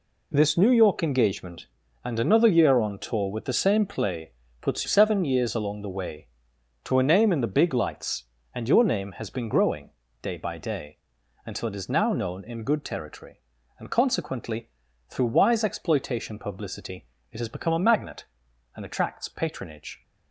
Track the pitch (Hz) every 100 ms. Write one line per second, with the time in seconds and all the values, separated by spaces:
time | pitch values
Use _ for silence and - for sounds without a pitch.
0 | _ _ _ 143 151 - 214 240 220 -
1 | 160 127 107 90 92 85 - _ _ _
2 | 123 113 131 220 226 165 156 127 107 98
3 | - 110 98 107 - 123 190 214 196 -
4 | 107 85 80 _ _ _ - - - -
5 | 214 202 156 127 120 113 104 104 101 92
6 | 90 78 _ _ _ _ _ _ - 131
7 | 131 180 220 165 117 110 165 139 90 76
8 | - - _ _ _ 127 117 190 220 107
9 | 98 - 110 - 113 156 196 80 73 _
10 | _ _ 101 85 87 85 113 101 76 _
11 | _ _ _ _ - 107 113 98 92 143
12 | 226 160 92 92 98 117 113 151 - 98
13 | 78 - 71 - _ _ _ _ 113 -
14 | 262 - - 123 - 113 - _ _ _
15 | _ - 120 135 208 233 220 - - 143
16 | - 120 - 107 104 95 101 - - 90
17 | _ _ _ 110 117 - 170 165 196 156
18 | 85 76 - _ _ _ _ - 98 -
19 | - - - - 160 - 87 76 - -
20 | _ _ _